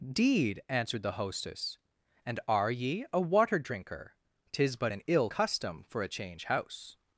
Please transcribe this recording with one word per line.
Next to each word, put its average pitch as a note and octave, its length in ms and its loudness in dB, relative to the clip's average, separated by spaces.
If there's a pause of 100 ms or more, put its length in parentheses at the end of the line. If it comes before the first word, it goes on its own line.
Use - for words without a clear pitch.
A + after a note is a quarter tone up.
"'Deed," C3+ 640 4
answered A#2+ 360 -2
the G2+ 80 0
hostess, - 640 -6 (480)
"and A#2 220 -4
are G#2+ 240 4
ye B2+ 420 -2
a F#3 80 4
water F#3+ 380 4
drinker? G2+ 560 -8 (360)
'Tis C#3 240 2
but A#2 180 0
an G2+ 160 -6
ill C#3+ 220 4
custom G2 640 -2
for A2 140 -4
a F#2+ 60 -2
change F2+ 380 -10
house." - 500 -4 (220)